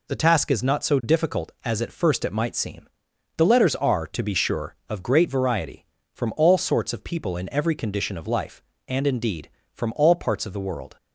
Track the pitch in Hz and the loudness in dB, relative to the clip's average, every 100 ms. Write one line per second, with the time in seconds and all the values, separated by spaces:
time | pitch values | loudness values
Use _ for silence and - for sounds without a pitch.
0 | _ - 160 165 - 120 127 143 - 139 | _ 0 4 4 2 0 0 -2 0 0
1 | 113 151 156 92 - _ 123 110 117 - | 2 0 2 -4 -6 _ -4 -2 -4 0
2 | 170 139 107 101 117 - - - _ _ | 0 2 -2 -2 -4 -4 -8 -10 _ _
3 | _ _ _ - 170 247 185 - 139 92 | _ _ _ 0 4 6 4 2 2 0
4 | 82 - 104 92 - 82 76 _ _ 104 | 0 -4 -2 -2 -2 -4 -4 _ _ -8
5 | 87 139 175 131 127 110 76 - _ _ | 2 2 2 0 0 -2 -4 -12 _ _
6 | _ _ 113 - 160 180 - 131 - 107 | _ _ -4 2 4 4 2 -2 -2 -8
7 | - - 95 87 92 131 160 156 110 98 | -6 -6 -4 -4 -2 -2 -2 -2 -2 -2
8 | - 87 78 113 - - _ _ - 131 | -4 -6 -2 -2 -2 -12 _ _ -6 -2
9 | 143 127 113 82 - _ _ - 113 - | 0 0 -2 -4 -10 _ _ -6 -4 2
10 | 151 170 - 104 107 98 95 76 67 - | 4 4 0 -2 -4 -6 -4 -6 -10 -16
11 | _ | _